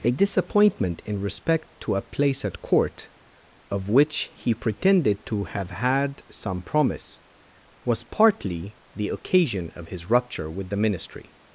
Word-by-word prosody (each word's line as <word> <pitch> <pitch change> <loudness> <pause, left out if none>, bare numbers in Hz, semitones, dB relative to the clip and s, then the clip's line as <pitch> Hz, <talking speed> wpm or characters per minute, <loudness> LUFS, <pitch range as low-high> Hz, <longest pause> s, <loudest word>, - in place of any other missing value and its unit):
A 120 - +4
disappointment 185 - +3
in 105 -1 -3
respect 155 - -2
to - - -1
a 100 - 0
place 140 -1 0
at 95 -3 -5
court, - - +1 0.6
of 100 0 -3
which 145 +6 +4
he 120 - 0
pretended 115 - +2
to 105 -2 -2
have 95 +2 -6
had 135 +7 0
some 95 -4 -2
promise, 150 +9 -1 0.6
was 120 -1 0
partly 100 - +1 0.2
the 105 -1 -3
occasion 110 - +1
of 85 -1 -11
his 85 +2 -9
rupture 125 -10 +1
with 95 +3 -7
the 100 - -2
Ministry. 105 -4 -2
110 Hz, 145 wpm, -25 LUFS, 95-140 Hz, 0.6 s, A